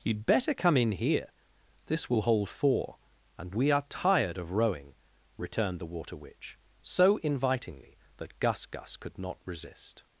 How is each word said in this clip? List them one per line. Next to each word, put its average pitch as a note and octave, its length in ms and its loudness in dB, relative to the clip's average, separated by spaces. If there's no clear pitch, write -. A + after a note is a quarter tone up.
"You'd G#2+ 220 0
better B3 300 4
come E3 220 4
in A#2 160 4
here, A2+ 340 0
this - 240 -4
will A2+ 140 2
hold G#2+ 260 2
four, - 480 0
and F2 160 -10
we B2+ 160 2
are C#3+ 180 2
tired B2 520 0
of E2+ 100 -6
rowing," F2 460 0
returned F#2+ 400 -2
the E2 140 -6
"Water E2+ 240 -8
Witch," - 420 -16
so F#3+ 360 4
invitingly B2+ 840 -2
that - 220 -10
Gus A#2 260 0
Gus - 320 -10
could - 220 -12
not F#2 260 -6
resist. - 580 -10